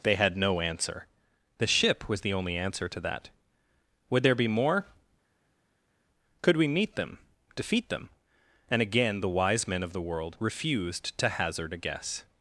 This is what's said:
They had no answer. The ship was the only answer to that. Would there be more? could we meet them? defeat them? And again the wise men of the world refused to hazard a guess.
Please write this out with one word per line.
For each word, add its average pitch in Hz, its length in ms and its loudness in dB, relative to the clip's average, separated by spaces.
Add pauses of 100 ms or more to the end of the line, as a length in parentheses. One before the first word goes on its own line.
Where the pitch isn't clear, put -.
They 107 120 6
had 98 220 4
no 95 240 2
answer. - 460 -4 (500)
The 113 100 0
ship - 420 2
was 104 120 0
the 101 120 -2
only 90 240 -2
answer 92 320 -4
to - 120 -8
that. - 280 -6 (800)
Would 127 140 2
there 131 120 6
be 120 120 2
more? 139 400 2 (1500)
could 175 140 6
we 156 120 4
meet 180 280 0
them? - 240 -8 (360)
defeat - 340 -2
them? - 200 -6 (600)
And 117 120 2
again 104 380 0
the 98 80 -2
wise 92 400 2
men 90 160 -2
of 85 80 -8
the 90 100 -6
world 85 380 -6
refused 110 760 -4
to 120 100 0
hazard 82 440 -4
a 87 60 -8
guess. - 460 -8 (160)